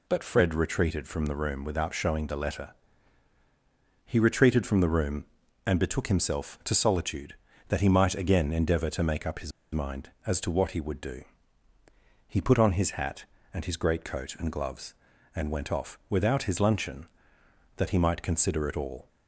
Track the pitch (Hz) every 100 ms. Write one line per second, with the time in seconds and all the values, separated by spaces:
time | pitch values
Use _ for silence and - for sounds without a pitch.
0 | _ 180 - 120 87 80 80 - 85 78
1 | 69 80 76 71 76 69 71 76 80 -
2 | 87 78 76 71 73 - 69 - _ _
3 | _ _ _ _ _ _ _ _ _ _
4 | _ 117 110 - 131 120 - 101 87 82
5 | 73 73 - _ _ _ - 90 87 -
6 | - 92 - 73 - - - - 113 92
7 | - 71 69 - _ - - 80 98 92
8 | 95 - 90 92 73 82 82 85 78 -
9 | 82 76 85 - 78 - _ 78 69 67
10 | - _ - 92 - 85 92 87 73 71
11 | 69 64 - _ _ _ _ _ _ _
12 | _ _ _ - - 120 110 92 95 -
13 | 69 - - _ _ 90 87 80 85 82
14 | - 71 67 - 82 76 67 67 - _
15 | _ _ _ - 76 76 69 78 - -
16 | _ 98 104 135 - 87 101 107 - 67
17 | - _ _ _ _ _ _ - 85 92
18 | 82 82 - 80 - 78 73 78 69 64
19 | - _